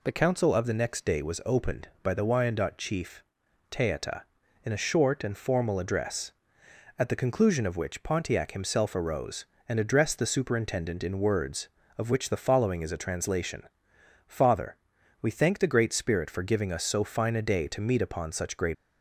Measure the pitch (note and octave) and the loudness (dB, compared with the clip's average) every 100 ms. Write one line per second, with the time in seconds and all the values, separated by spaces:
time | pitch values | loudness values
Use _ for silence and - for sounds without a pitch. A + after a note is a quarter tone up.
0 | - - E3 F#3 E3+ G2+ A#2+ A2 A#2 - | -4 2 2 4 4 4 2 0 0 0
1 | - D#2 D2 E2+ G#2+ B2 - - - _ | 0 0 -2 -6 0 0 0 -6 -12 _
2 | F#2+ F#2 G#2 B2 A#2+ A2 F#2+ - - F#2+ | -2 0 2 2 2 0 -2 -2 -4 -4
3 | E2+ - _ _ _ _ _ - A#2 D2+ | -6 -14 _ _ _ _ _ -2 -2 0
4 | - - - _ _ _ A#2 G#2 - E3+ | -4 -8 -12 _ _ _ -6 -4 0 4
5 | C3+ C#3+ G#2 G2+ - B2+ A#2 G2 F2+ F#2 | 4 2 -4 -6 0 0 0 -2 0 -2
6 | - - - _ _ _ - - - - | -2 -8 -10 _ _ _ -20 -20 -20 -4
7 | A#2 B2+ B2 - A3 D3+ G2+ F2 D2 - | -2 0 -2 4 4 4 0 -2 -6 -8
8 | - D#3 D#3 G#2 D2+ G2 F#2+ A#2 G#2+ F#2 | -2 -2 0 0 0 -6 -2 0 0 0
9 | E2 D2+ A1+ - - _ - A2+ G#2+ C3+ | -2 -4 -6 -10 -14 _ -4 -2 2 4
10 | D#3 - A2+ - B2+ A#2 A2 F#2+ E2+ F2 | 4 0 0 0 0 -2 -2 -4 -4 -4
11 | F2 F#2+ G#2 G2 C2+ - - _ _ - | -4 0 2 2 -2 -8 -12 _ _ -8
12 | A2+ C3 - G2+ - C3 A2 F2 D#2+ F2 | -2 -2 0 -2 4 4 4 -2 -4 -6
13 | - F2+ G2+ F#2 F2+ - - _ _ _ | -4 -4 -2 -2 -2 -10 -16 _ _ _
14 | - _ _ - B2+ G#2+ - - _ _ | -20 _ _ 4 6 6 -2 -12 _ _
15 | _ _ A2+ - D#3 G3+ F3+ A#2+ A2+ - | _ _ -4 2 2 4 4 4 4 0
16 | - G2 D2+ - F#2 A2 G2+ E2 - G#2 | 0 0 0 -6 0 0 0 -4 -2 0
17 | G#2 - A2+ A2+ A2 F#2+ D2 - G#2+ B2 | 0 0 0 0 0 0 0 -4 0 0
18 | F#2 - D#2+ - F2 - E2+ D#2+ _ _ | 0 -4 -6 -6 -6 -2 -2 -2 _ _